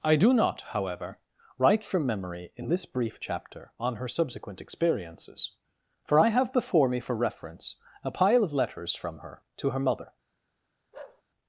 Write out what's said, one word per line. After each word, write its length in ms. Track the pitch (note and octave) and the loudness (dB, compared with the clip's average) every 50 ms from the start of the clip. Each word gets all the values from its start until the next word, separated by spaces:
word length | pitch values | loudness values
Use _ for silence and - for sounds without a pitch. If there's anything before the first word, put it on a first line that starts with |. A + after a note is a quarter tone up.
| - | 2
I 120 | D#3 D#3 | 2 4
do 180 | D3 E3 A#3+ C4 | 6 6 6 6
not, 280 | A#3+ D#3+ G2 - - | 4 2 2 0 -4
however, 580 | - - - G#2+ G2 F#2 F2+ F2 F2+ F#2 - _ _ _ _ _ _ _ _ - | -12 -4 -2 -2 -2 -2 -4 -4 -6 -10 -10 _ _ _ _ _ _ _ _ 4
write 260 | B2+ C3+ G#3 G#3+ - | 4 4 4 4 0
from 220 | - - F3 D3 | -2 -2 0 2
memory 440 | B2+ A2 G2 F#2+ F2+ F2 F2 F2+ E2+ _ | 0 0 -2 -2 -6 -6 -8 -10 -12 _
in 140 | - A#2+ A#2 | -8 -2 -2
this 180 | D#3+ F#3 - | 0 -2 -2
brief 320 | - _ C3 A#2+ A2 - - | -4 _ -2 -2 -2 -4 -8
chapter 520 | - - F#2 - _ - - E2 - - _ _ | -6 -4 -4 -6 _ -10 -16 -16 -16 -16 _ _
on 180 | A2+ B2 A#2+ | -4 -2 -2
her 100 | G2+ B2+ | -2 -6
subsequent 520 | B2 - - E3 C3+ - - - A2 F#2+ - | -4 0 -2 -2 -2 -4 -10 -10 -10 -10 -10
experiences, 920 | - - - _ E3 E3+ D3 G#2 F2 E2+ - - - - - - - - _ _ _ _ _ _ _ _ _ _ _ | -10 -12 -2 _ 2 2 2 0 -2 -8 -10 -10 -12 -10 -6 -6 -8 -8 _ _ _ _ _ _ _ _ _ _ _
for 120 | - D3+ | 4 4
I 120 | D3+ F3+ A3+ | 6 6 6
have 240 | G#3 A#3+ C4 - - | 4 2 0 2 0
before 340 | - - - - D#3+ C#3 | -2 -2 4 4 4 4
me 140 | B2+ B2+ B2 | 4 2 -2
for 160 | - - A#2+ | -2 -4 -2
reference 580 | G#2+ A#2+ A#2 - - - E2 E2 - - - - _ _ - - - | 0 0 -2 -2 -6 -14 -14 -10 -6 -6 -8 -8 _ _ -20 -20 -10
a 100 | - C3+ | -10 -8
pile 340 | - - F#3 G3+ A#3+ B3+ A3 | 0 2 2 4 4 4 2
of 100 | D#3+ C#3+ | 2 0
letters 400 | C#3 B2 - - - E2+ E2 - | 0 0 0 -2 -8 -6 -6 -6
from 260 | - - E2+ E2 C#2+ | -6 -6 -8 -8 -8
her 220 | - D2+ - - _ _ _ | -14 -16 -16 -16 _ _ _
to 140 | - - C3+ | -4 -4 -2
her 80 | A#2+ C3+ | -2 0
mother. 320 | C3+ C3+ A#2 - - - _ _ _ _ _ _ _ _ _ _ _ _ _ _ _ _ _ - - - _ _ _ _ _ _ _ | 0 0 0 -2 -6 -18 _ _ _ _ _ _ _ _ _ _ _ _ _ _ _ _ _ -18 -18 -18 _ _ _ _ _ _ _